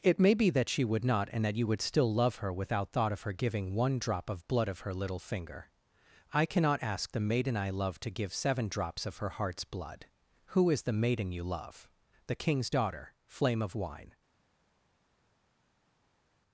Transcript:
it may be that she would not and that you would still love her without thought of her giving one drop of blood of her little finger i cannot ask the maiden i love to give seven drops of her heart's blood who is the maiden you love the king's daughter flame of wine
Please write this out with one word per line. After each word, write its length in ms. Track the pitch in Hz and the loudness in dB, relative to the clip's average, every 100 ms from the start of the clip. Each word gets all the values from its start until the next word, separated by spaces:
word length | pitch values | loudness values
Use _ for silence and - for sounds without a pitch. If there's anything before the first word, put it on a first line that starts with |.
it 160 | 190 170 | 4 6
may 140 | 190 | 6
be 160 | 156 202 | 8 4
that 200 | 131 120 | 4 2
she 140 | - | 0
would 220 | 120 110 | 2 2
not 240 | 120 107 101 | 2 2 2
and 140 | 117 | 0
that 100 | 107 | 0
you 120 | 107 113 | 2 0
would 140 | 107 | 0
still 300 | - 160 120 | 2 2 4
love 260 | 107 120 - | 4 2 0
her 140 | 101 | -4
without 400 | 92 95 107 98 | -4 -2 -2 -2
thought 200 | 131 110 | 0 0
of 100 | 101 | -2
her 120 | 110 | -6
giving 420 | 95 120 104 92 | -2 -2 -2 -2
one 240 | 98 131 131 | 0 0 0
drop 300 | 120 90 - | -2 -4 -4
of 180 | 92 - | -8 0
blood 200 | 123 107 | 0 0
of 120 | 90 | -2
her 160 | 101 | -6
little 240 | 92 98 90 | -4 -4 -6
finger 500 | - 98 85 - - _ _ _ _ - _ | -6 -6 -6 -12 -16 _ _ _ _ -20 _
i 140 | 151 160 | 0 2
cannot 340 | 180 156 143 | 2 2 2
ask 300 | 113 98 - | -2 -4 -4
the 80 | 117 | -2
maiden 360 | 104 120 127 | 0 0 0
i 140 | 110 98 | -2 -2
love 300 | 95 95 - | -2 -2 -2
to 100 | 117 | -8
give 240 | 92 98 | -4 -4
seven 340 | - 143 127 107 | -2 -2 0 -2
drops 380 | - 85 - | -2 -4 -4
of 120 | 101 - | -8 -6
her 120 | 101 | -8
heart's 340 | - 101 - | -4 -4 -4
blood 440 | - 95 76 - - _ _ _ _ | -8 -8 -10 -12 -18 _ _ _ _
who 160 | 190 180 | 2 4
is 100 | 147 | 2
the 180 | - 110 | 0 0
maiden 320 | 120 120 95 | 2 0 -2
you 120 | 87 | -4
love 480 | 87 85 - - - _ _ _ | -4 -4 -6 -18 -20 _ _ _
the 80 | - | -8
king's 380 | 123 - 139 120 | -2 0 0 0
daughter 440 | 139 107 73 - _ _ | 0 0 -4 -14 _ _
flame 340 | - 135 113 | 0 2 2
of 140 | 107 110 | -2 -2
wine 400 | 87 71 - _ _ _ _ _ _ _ _ _ _ _ _ _ _ _ _ _ _ _ _ _ _ _ _ | -6 -8 -16 _ _ _ _ _ _ _ _ _ _ _ _ _ _ _ _ _ _ _ _ _ _ _ _